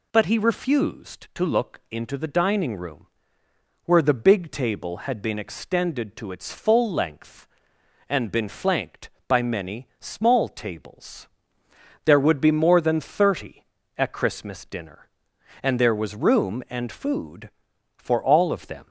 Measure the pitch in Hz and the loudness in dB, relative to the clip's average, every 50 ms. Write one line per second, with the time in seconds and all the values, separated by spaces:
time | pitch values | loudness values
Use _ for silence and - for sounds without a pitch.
0 | _ _ - 226 190 165 226 226 196 226 214 - - 254 285 294 185 98 67 - | _ _ 2 2 2 2 0 2 2 0 0 0 -2 0 2 2 2 0 -4 -8
1 | - - - _ - - _ - 180 170 117 110 - _ - - _ _ 113 113 | -18 -20 -20 _ -20 -18 _ -4 -2 0 2 0 0 _ -12 -20 _ _ -8 -6
2 | 117 - 139 131 151 147 - 175 175 196 208 214 175 127 107 90 90 85 76 80 | -6 -6 -6 -6 -6 -2 -2 0 0 0 0 -2 -2 -4 -4 -6 -8 -10 -10 -14
3 | 90 _ _ _ _ _ _ _ _ _ _ _ _ _ _ _ _ - 175 170 | -20 _ _ _ _ _ _ _ _ _ _ _ _ _ _ _ _ 4 4 4
4 | 143 151 147 117 - 190 208 190 175 156 - - 135 117 107 - - 87 87 87 | 6 4 0 6 6 6 6 6 2 -10 -6 -4 -2 -2 -2 -2 -4 -6 -8 -6
5 | - - 127 104 98 110 107 107 104 - - - - _ 185 175 180 175 147 123 | -6 -8 -6 -4 -2 -4 -2 -4 -6 -10 -14 -16 -6 _ -2 0 0 -2 -2 -4
6 | 113 104 _ - 113 95 92 87 - - - - - 214 220 240 240 220 180 127 | -6 -8 _ -10 -8 -8 -8 -10 -12 -14 -14 -4 2 4 4 4 2 0 0 -2
7 | 92 80 76 - - - - - - _ _ _ _ _ _ _ _ _ _ _ | -2 -2 -4 -16 -20 -20 -20 -20 -20 _ _ _ _ _ _ _ _ _ _ _
8 | _ _ 135 135 120 101 87 117 110 101 - - - 190 185 127 87 78 - _ | _ _ -2 -2 -2 0 -2 -2 -4 -4 -10 -4 -2 -2 -2 -2 -4 -8 -16 _
9 | - - _ _ _ _ 127 123 120 120 117 104 92 92 101 120 131 _ _ _ | -20 -20 _ _ _ _ 0 2 2 0 -2 -4 -4 -6 -8 -10 -12 _ _ _
10 | - - - - 214 233 254 233 151 101 _ - - 101 85 78 _ - - - | -16 -16 -8 0 2 2 4 2 0 -2 _ -8 -8 -8 -8 -8 _ -20 -20 -18
11 | - - - - - _ _ _ _ _ _ _ _ _ _ _ - - - _ | -20 -18 -18 -18 -20 _ _ _ _ _ _ _ _ _ _ _ -20 -20 -20 _
12 | _ 160 147 143 135 156 160 135 147 156 156 156 160 170 180 175 151 160 160 160 | _ 6 6 6 6 2 2 4 4 2 4 4 4 4 4 4 4 2 -2 -2
13 | - - - - 202 202 180 - 110 85 - _ _ _ _ _ _ _ _ - | -4 -8 0 2 2 2 2 0 -6 -14 -16 _ _ _ _ _ _ _ _ -4
14 | 135 123 - - - 110 - - - 101 95 - - - - 90 82 78 73 - | -4 -4 -2 -2 -2 -2 -2 -4 -12 -12 -12 -12 -12 -10 -10 -10 -10 -10 -18 -20
15 | - _ _ _ _ _ _ _ _ _ - - - 135 127 117 123 120 110 104 | -20 _ _ _ _ _ _ _ _ _ -18 -4 -2 -2 2 4 2 2 2 2
16 | 110 101 101 104 139 202 269 226 127 95 101 127 - _ 123 123 120 120 - - | -2 -4 -4 0 2 2 2 2 0 -2 -4 -8 -8 _ -8 -6 -6 -8 -8 -8
17 | - 285 285 202 85 76 80 107 110 - _ _ _ _ _ _ _ _ _ _ | -6 -4 -4 -4 -6 -10 -14 -16 -18 -18 _ _ _ _ _ _ _ _ _ _
18 | _ - 123 117 - 123 143 165 180 170 120 92 - - - 71 - _ | _ 0 0 0 4 4 4 4 4 0 -2 -6 -6 -12 -12 -12 -12 _